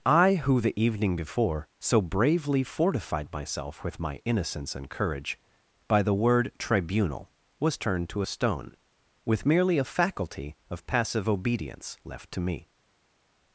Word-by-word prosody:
I, 180 +5 +7
who 135 -7 +3
the 115 - +1
evening 105 -5 +2
before 80 -2 -1
so 115 - +4
bravely 135 - +2
fortified 120 - -1
myself 75 -2 -6
with - - -6
my 75 -4 -5
innocence 85 - -2
and 70 0 -10
courage, 70 0 -3 0.5
by 105 -2 +5
the 105 0 +2
word 120 +4 +3
tribunal 95 - 0 0.3
was 155 +1 +1
turned 90 -5 -2
to 100 - -2
a - - +1
stone, - - -2 0.5
with 110 -1 0
merely 175 +3 +5
a 135 - +2
faculty 95 - -2 0.2
of 85 0 -9
passive 115 -3 0
obedience 110 +3 -2
left - - -13
to - - -4
me. 90 -2 -4
110 Hz, 145 wpm, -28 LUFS, 85-130 Hz, 0.5 s, I